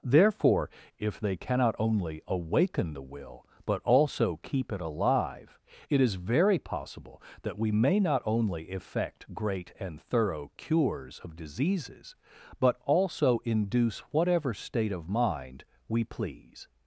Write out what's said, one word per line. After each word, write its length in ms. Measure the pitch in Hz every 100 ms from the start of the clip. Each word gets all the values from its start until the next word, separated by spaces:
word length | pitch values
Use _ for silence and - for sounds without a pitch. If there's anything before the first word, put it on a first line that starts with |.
Therefore 640 | 131 139 208 - 139 92 78 - - _
if 220 | 107 -
they 160 | 104
cannot 400 | 92 - 127 123 -
only 440 | 113 110 85 80 -
awaken 680 | 92 82 104 185 - 87
the 80 | 69
Will, 440 | 67 71 65 62 _ _
but 160 | - 95
also 560 | - 127 151 - 107 82
keep 300 | - 135 127
it 100 | 98
alive, 800 | 82 78 107 135 78 85 - - _ - -
it 100 | 139
is 160 | 127 95
very 420 | 90 127 196 185
possible 640 | - 82 67 - 69 - - -
that 160 | 104 95
we 140 | 110
may 280 | 104 123 202
not 220 | 185 139 -
only 440 | 113 110 85 82
effect 640 | 92 - - 87 _ -
great 380 | 87 107 95 90 -
and 200 | 95 76
thorough 520 | _ 120 107 78 71 -
cures 600 | - 165 131 73 65 -
of 120 | 85 80
diseases, 800 | 80 80 165 196 - - - - _ - - -
but 180 | 127 - -
also 540 | 160 190 - 135 120
induce 560 | 117 110 101 120 117 - -
whatever 420 | 151 175 175 139
state 380 | 104 - 120 110
of 180 | 92 82
mind 540 | 110 117 73 65 65 - _ -
we 160 | 113
please. 640 | 110 - 95 62 - - - _